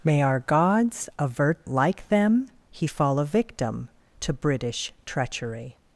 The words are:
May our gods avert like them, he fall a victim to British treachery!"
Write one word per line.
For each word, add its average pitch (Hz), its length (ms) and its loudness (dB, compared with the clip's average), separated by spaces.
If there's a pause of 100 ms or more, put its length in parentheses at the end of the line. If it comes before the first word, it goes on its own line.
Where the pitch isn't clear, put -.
May 147 200 4
our 135 160 2
gods 190 680 2 (100)
avert 143 480 0
like 131 420 0
them, 220 400 2 (200)
he - 160 -4
fall 139 320 0
a 147 80 0
victim 123 640 -2 (300)
to - 120 -4
British 127 640 -4 (140)
treachery!" 120 720 -8 (160)